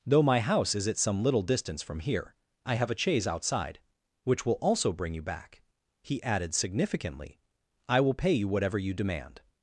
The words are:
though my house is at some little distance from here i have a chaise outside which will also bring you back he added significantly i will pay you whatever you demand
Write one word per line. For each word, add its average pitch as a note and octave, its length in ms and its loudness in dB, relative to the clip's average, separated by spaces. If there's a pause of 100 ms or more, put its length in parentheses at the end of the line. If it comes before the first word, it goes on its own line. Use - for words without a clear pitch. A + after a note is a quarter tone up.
though D3 180 6
my B2+ 160 6
house C#3+ 340 2
is G2+ 140 -2
at A2 100 -2
some G2 240 0
little A#2+ 220 2
distance F2 400 -2
from - 160 -8
here G2 340 -4 (320)
i B2 100 -2
have A#2 140 -2
a A#2 80 -2
chaise B2+ 300 0
outside E2+ 520 -4 (440)
which - 220 0
will A#2 160 2
also D#3+ 300 2
bring E2+ 220 -4
you D#2+ 80 -6
back D#2+ 400 -10 (420)
he - 200 -4
added F2+ 320 -2
significantly F2+ 840 -4 (480)
i B2+ 140 4
will C3+ 120 4
pay F3 200 2
you G#2 140 2
whatever G2 300 0
you F#2+ 160 -2
demand F2+ 480 -4 (220)